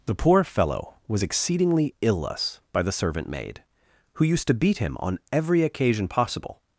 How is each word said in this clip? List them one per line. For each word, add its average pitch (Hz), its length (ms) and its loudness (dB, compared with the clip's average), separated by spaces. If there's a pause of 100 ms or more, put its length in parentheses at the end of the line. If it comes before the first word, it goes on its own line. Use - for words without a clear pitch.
The 107 80 -2
poor 180 280 6
fellow - 520 -2 (120)
was 104 160 0
exceedingly 170 760 0
ill 95 260 2
us - 340 -6 (120)
by 90 100 0
the 92 100 0
servant 82 360 -2
maid, 55 340 -10 (520)
who - 100 0
used 165 240 0
to 139 60 2
beat 170 240 2
him 71 220 -4
on 92 180 -4 (120)
every 160 320 0
occasion 120 460 0
possible. - 520 -4 (180)